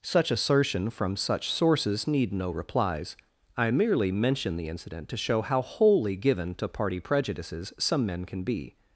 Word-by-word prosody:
Such 165 -3 +2
assertion 140 -8 +2
from 100 -4 -3
such 100 - -1
sources 145 -11 +2
need 135 -8 +1
no 95 -2 -3
replies. 80 -1 -2 0.4
I 120 -1 +2
merely 130 - +3
mention 120 -2 0
the 85 -2 -6
incident 80 +1 -10
to - - -6
show 110 -2 +1
how 130 +2 0
wholly 130 - +4
given 90 -5 0
to - - -4
party 95 -4 -3
prejudices 95 - -3
some 145 -8 +2
men 90 -2 -5
can 95 0 -7
be. - - -5
105 Hz, 170 wpm, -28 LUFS, 90-140 Hz, 0.4 s, wholly